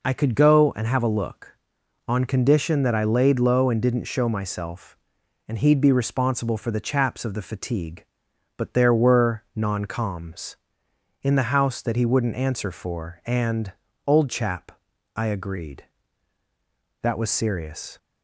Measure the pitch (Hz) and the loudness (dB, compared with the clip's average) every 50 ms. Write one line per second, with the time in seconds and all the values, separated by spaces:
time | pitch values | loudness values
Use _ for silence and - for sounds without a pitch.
0 | - 131 127 - 151 131 113 - 147 151 156 151 151 143 - - 110 113 131 131 | -2 -4 -2 0 0 0 4 6 6 8 8 6 6 4 2 -2 -2 -2 0 0
1 | 117 113 107 107 90 60 - _ - - _ _ _ _ _ _ _ _ _ _ | 0 0 0 0 -2 -4 -8 _ -20 -20 _ _ _ _ _ _ _ _ _ _
2 | _ - 120 123 127 - - 127 123 131 147 147 - - 160 143 135 123 113 107 | _ -2 -2 -2 0 0 0 2 4 4 4 4 2 0 0 0 0 0 0 0
3 | 107 107 113 123 131 139 139 123 123 123 123 127 131 127 120 113 107 123 117 123 | 0 2 2 4 4 2 4 4 2 2 2 2 2 2 0 2 0 0 0 -2
4 | - - - 135 123 117 110 101 98 95 - - 85 82 85 90 - - _ _ | -6 -4 -4 -2 -2 0 -2 -4 -6 -6 -6 -6 -6 -6 -8 -12 -16 -20 _ _
5 | _ _ _ _ _ _ _ _ _ - 113 101 113 147 147 139 131 139 131 127 | _ _ _ _ _ _ _ _ _ -8 -4 2 4 4 4 6 6 4 4 4
6 | 120 - - 135 127 131 127 - 120 113 113 107 - 120 104 107 - - - 143 | 0 -2 -2 -2 -2 -2 -2 -2 -2 -4 -4 -2 -4 -4 -4 -4 -4 -4 -2 -2
7 | 135 123 - - - 113 98 107 98 - 110 - - - 123 101 85 80 82 - | -2 -2 -4 -6 -8 -6 -6 -6 -8 -8 -10 -10 -6 -4 -4 -4 -4 -6 -10 -14
8 | _ _ _ _ _ _ _ _ _ _ _ - 113 - _ 127 123 123 120 113 | _ _ _ _ _ _ _ _ _ _ _ -8 -8 -2 _ 2 4 4 4 4
9 | 120 123 123 123 120 117 113 110 _ _ _ 107 110 107 104 104 101 - - - | 4 4 6 4 4 2 0 -4 _ _ _ -4 -2 -2 -2 -2 -4 -6 -6 -6
10 | 113 101 90 85 85 82 80 - - - - _ _ _ _ _ _ _ _ _ | -6 -6 -6 -8 -10 -12 -12 -14 -16 -16 -16 _ _ _ _ _ _ _ _ _
11 | _ _ _ _ - 139 143 139 123 113 135 139 139 135 127 - - 117 113 123 | _ _ _ _ -2 0 2 2 0 0 0 0 0 0 -2 -4 -6 -4 0 0
12 | 123 113 123 131 120 117 - 107 131 135 127 - - 98 90 - - 90 87 85 | 0 2 2 2 0 0 -2 -2 -2 -4 -4 -4 -6 -6 -8 -6 -6 -6 -6 -6
13 | 82 82 85 _ _ - 123 123 120 117 113 113 110 95 - _ _ _ _ _ | -8 -10 -12 _ _ -4 -2 0 0 -2 -2 -4 -4 -6 -10 _ _ _ _ _
14 | _ - 147 156 151 123 - - 120 101 90 85 _ - - _ _ _ _ _ | _ 2 4 4 2 0 -4 -4 -4 -4 -4 -6 _ -20 -20 _ _ _ _ _
15 | _ _ _ 110 113 110 104 98 92 98 95 92 82 76 69 - - _ _ _ | _ _ _ -4 -2 -2 -2 -4 -4 -6 -6 -6 -6 -10 -12 -16 -18 _ _ _
16 | _ _ _ _ _ _ _ _ _ _ _ _ _ _ _ _ _ _ _ _ | _ _ _ _ _ _ _ _ _ _ _ _ _ _ _ _ _ _ _ _
17 | - - 104 80 113 - - - 113 110 101 87 80 78 76 - - - - _ | -4 -4 -2 -2 -4 -4 -2 -2 -2 -2 -2 -2 -6 -8 -12 -14 -16 -16 -18 _
18 | _ _ _ _ | _ _ _ _